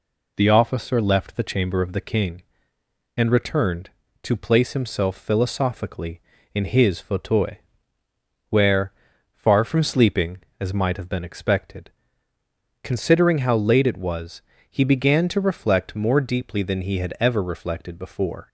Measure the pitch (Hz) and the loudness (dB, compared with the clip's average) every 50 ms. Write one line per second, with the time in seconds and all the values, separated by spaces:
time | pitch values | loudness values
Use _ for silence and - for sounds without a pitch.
0 | _ _ _ _ _ _ _ - 101 104 107 113 117 - - 123 - - 127 120 | _ _ _ _ _ _ _ 2 4 6 6 6 4 4 -2 -8 -6 -2 -2 0
1 | 107 101 98 98 - - - - 113 - - 98 92 92 92 92 92 90 90 101 | 2 2 0 0 0 -4 -8 -8 -6 -4 -4 -4 -4 -2 -2 -2 -2 -2 -4 -8
2 | _ - - 110 101 90 85 85 _ _ _ _ _ _ _ _ _ _ _ _ | _ -4 -2 -2 -2 -2 -6 -12 _ _ _ _ _ _ _ _ _ _ _ _
3 | _ _ _ - 117 117 120 120 - - - 156 120 92 87 85 92 - _ _ | _ _ _ -2 0 2 2 0 0 -2 -2 0 0 0 -2 -4 -10 -16 _ _
4 | _ _ _ _ - - 123 - - - 117 117 123 - - 139 127 - - - | _ _ _ _ -6 -4 -4 -4 0 2 2 2 2 2 -4 -6 -6 -4 -4 -2
5 | 98 95 92 - _ - 107 107 123 123 - - 139 127 123 - - 98 - - | -2 -2 -2 -6 _ -2 0 0 0 -2 -2 -2 -4 -4 -2 -6 -10 -10 -8 -8
6 | 87 85 82 - _ _ _ _ _ _ _ 104 98 85 - 131 123 104 85 - | -8 -8 -10 -12 _ _ _ _ _ _ _ -4 -4 2 4 4 4 4 2 -4
7 | - _ 101 90 - - 113 107 92 - 98 - _ _ _ _ _ _ _ _ | -6 _ -6 -6 -2 0 0 0 0 -2 -6 -16 _ _ _ _ _ _ _ _
8 | _ _ _ _ _ _ _ _ _ _ - 107 101 101 98 98 98 98 _ _ | _ _ _ _ _ _ _ _ _ _ 0 2 4 4 2 2 0 -4 _ _
9 | _ _ _ _ _ _ _ _ _ 113 101 104 117 - - 160 156 - - 131 | _ _ _ _ _ _ _ _ _ 4 4 4 2 0 -2 -2 -2 0 2 4
10 | 120 101 - 95 85 85 92 90 _ _ _ _ 101 92 95 101 95 92 90 - | 4 4 4 0 -2 -2 -6 -14 _ _ _ _ -6 -4 -2 0 0 0 -2 -4
11 | 90 87 95 90 87 87 - - - - 101 92 _ - - 92 90 - _ _ | -6 -6 -6 -6 -6 -10 -14 -8 -2 0 0 0 _ -10 -18 -18 -18 -18 _ _
12 | _ _ _ _ _ _ _ _ _ _ _ _ _ _ _ _ - - 131 110 | _ _ _ _ _ _ _ _ _ _ _ _ _ _ _ _ -6 -6 -6 -4
13 | - - 165 165 175 170 165 147 123 127 120 110 104 107 117 131 135 127 92 92 | 2 2 4 4 4 2 2 2 2 2 2 2 2 4 4 4 4 2 -2 -2
14 | 92 90 85 85 85 85 - - _ _ _ _ _ _ _ - 135 131 139 127 | -6 -6 -6 -6 -8 -12 -16 -20 _ _ _ _ _ _ _ -2 2 2 2 2
15 | 131 139 143 160 175 175 - 202 190 196 180 - - 110 95 92 - - - 110 | 2 2 2 2 0 0 -2 -2 -2 -2 -4 -2 0 0 0 0 0 -4 -8 -4
16 | 104 113 131 147 139 120 127 123 123 - - 101 98 95 95 92 90 95 98 92 | -2 2 2 0 0 0 -4 -4 -4 -4 -4 -4 -2 -2 -4 -4 -2 -4 -2 -2
17 | 90 87 - - 113 127 117 107 92 87 82 - - 87 82 82 - - 85 82 | -4 -4 -4 0 0 0 0 0 -2 -2 -6 -6 -4 -6 -6 -6 -8 -14 -12 -12
18 | 92 - - - 98 87 - - - _ | -14 -14 -4 -4 -4 -4 -4 -10 -14 _